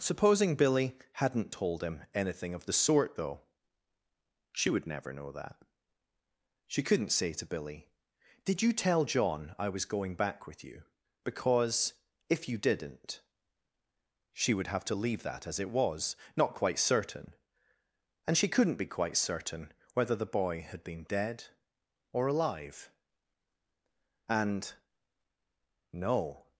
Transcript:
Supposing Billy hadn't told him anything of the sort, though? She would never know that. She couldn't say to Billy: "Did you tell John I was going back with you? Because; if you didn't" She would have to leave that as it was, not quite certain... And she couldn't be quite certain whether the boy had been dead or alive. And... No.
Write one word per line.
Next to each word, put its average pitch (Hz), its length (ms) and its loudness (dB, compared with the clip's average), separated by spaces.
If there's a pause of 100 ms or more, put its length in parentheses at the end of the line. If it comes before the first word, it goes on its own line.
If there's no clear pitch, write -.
Supposing 202 540 4
Billy 131 400 4 (180)
hadn't 123 400 0
told 85 320 -2
him 82 200 -4 (100)
anything 92 400 -2
of 85 120 -8
the 101 60 -4
sort, - 460 2
though? 73 240 -4 (1120)
She - 180 0
would 95 160 0
never 71 260 -8
know 71 200 -10
that. - 280 -12 (1080)
She 143 160 -2
couldn't 139 280 2
say 85 220 0
to - 140 -10
Billy: 78 420 -8 (540)
"Did 190 180 0
you 233 100 6
tell 170 380 2
John 85 480 0
I 101 120 -2
was 95 240 -4
going 95 200 -2
back 101 320 -2
with - 180 -14
you? 64 200 -14 (400)
Because; 120 680 2 (360)
if 165 180 0
you 117 120 -4
didn't" 76 640 -2 (1080)
She - 220 0
would 92 140 0
have 95 160 -4
to 101 180 -4
leave 117 220 -2
that 69 240 -8
as 80 100 -6
it 95 120 -4
was, 101 460 -2 (200)
not 151 180 2
quite 92 240 0
certain... - 560 -2 (960)
And 165 100 2
she 202 120 2
couldn't 175 340 4
be 90 100 -4
quite 85 240 -2
certain 82 560 -4 (220)
whether 120 200 2
the 104 200 -4
boy 90 260 0
had 82 240 -12
been 82 200 -10
dead 104 420 -4 (680)
or 127 140 0
alive. 139 640 -2 (1400)
And... 104 460 0 (1160)
No. 90 580 -2 (120)